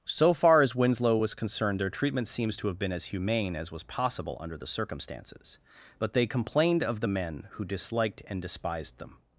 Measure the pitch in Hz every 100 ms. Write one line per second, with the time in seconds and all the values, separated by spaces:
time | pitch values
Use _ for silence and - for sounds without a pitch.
0 | - - 165 170 170 160 135 123 123 117
1 | 120 110 107 - 110 - 104 95 95 -
2 | 143 135 113 - 110 - 104 92 98 87
3 | - 95 95 113 98 80 80 80 - -
4 | 127 - 82 - 82 80 - - 107 76
5 | - 58 - - - - _ - - _
6 | 107 127 120 127 110 147 165 170 113 110
7 | 113 98 87 73 - - 95 98 - 113
8 | 113 - - 95 90 - 87 82 76 -
9 | - - _